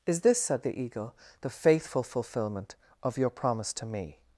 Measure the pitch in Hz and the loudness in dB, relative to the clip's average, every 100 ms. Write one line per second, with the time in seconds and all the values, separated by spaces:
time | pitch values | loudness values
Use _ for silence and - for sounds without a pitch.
0 | - 170 240 240 - 139 135 107 123 110 | 0 4 4 4 0 -2 -2 -6 -8 -8
1 | 110 _ - - 131 - 165 160 - 135 | -10 _ -20 -10 -10 4 6 6 2 -4
2 | 123 123 117 123 107 101 101 - _ _ | -2 -4 -2 -2 -2 -4 -10 -18 _ _
3 | 127 123 127 - 131 113 107 - 113 107 | -6 0 -2 2 0 0 -4 -8 -6 -6
4 | 82 - _ | -6 -12 _